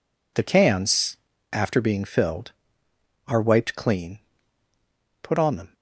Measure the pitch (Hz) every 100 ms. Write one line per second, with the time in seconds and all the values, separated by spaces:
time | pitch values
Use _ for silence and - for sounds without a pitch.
0 | _ _ _ - - 190 180 92 98 -
1 | - - _ _ _ 110 101 131 110 101
2 | 101 - 87 82 - _ _ _ _ _
3 | _ _ - 117 110 110 - - 123 92
4 | 85 107 _ _ _ _ _ _ _ _
5 | _ _ - 165 151 95 90 _